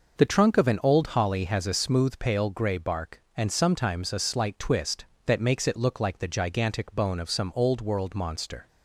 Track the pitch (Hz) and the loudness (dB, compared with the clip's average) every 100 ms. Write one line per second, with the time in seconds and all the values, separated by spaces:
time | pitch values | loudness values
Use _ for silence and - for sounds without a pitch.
0 | _ - 143 - 214 208 123 110 135 151 | _ 2 4 6 6 6 4 2 4 4
1 | 156 127 101 95 95 104 92 92 - 127 | 4 0 2 0 0 -2 0 -2 2 2
2 | 131 - 123 101 104 95 110 90 82 82 | 2 -2 -2 0 -2 -2 -2 -2 -4 -4
3 | 82 - _ - 107 - 170 180 113 87 | -6 -16 _ -4 -4 0 0 2 -2 -2
4 | 95 104 - 123 104 - - 117 78 - | -4 -4 -4 -2 -4 -4 0 0 0 -8
5 | - _ - 113 117 131 - 117 123 - | -10 _ -2 0 2 0 -2 0 -2 0
6 | 104 - 92 101 87 101 113 113 - - | -4 -4 -6 -2 -2 0 -2 -4 -6 -2
7 | 101 87 85 - 95 123 123 123 107 101 | -2 -2 -4 -4 -4 0 0 0 -2 -2
8 | 95 98 85 - - 60 - _ | -2 -4 -4 -6 -10 -12 -16 _